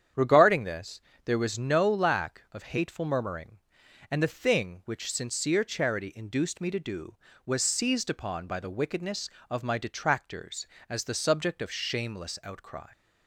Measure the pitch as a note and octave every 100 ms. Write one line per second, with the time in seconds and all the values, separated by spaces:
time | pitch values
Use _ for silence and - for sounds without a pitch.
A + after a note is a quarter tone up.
0 | _ - B2+ C#3+ F#3+ F3 G2 E2 - -
1 | _ _ - A#2+ A#2 G#2+ C3 D#3 G3+ G3+
2 | F3 A2+ E2+ - _ G#2+ - - E3+ -
3 | D#3+ C3+ G#2+ E2+ E2 A2 _ _ - -
4 | - D3 D#3 - - A#3 F#2 F2 - A2+
5 | - - B2 - D3 F3+ A3+ - C3+ G#2
6 | G2 A2+ A2 B2+ E3+ - F3 F#3+ C3+ F#2
7 | - _ - - - B2+ - - A#3+ B3+
8 | - - G#2+ E2+ F2+ F#2 F#2 G2 D3+ F3
9 | F3+ G3+ - - - A#2+ A#2+ A#2 A2+ -
10 | D#3 C3+ _ F2 - - - - - A#2
11 | - A#2 - D#3 F3 - G#2 - - A#2+
12 | A#2 G2+ E2+ - G2 F#2+ - D#2 - -
13 | _ _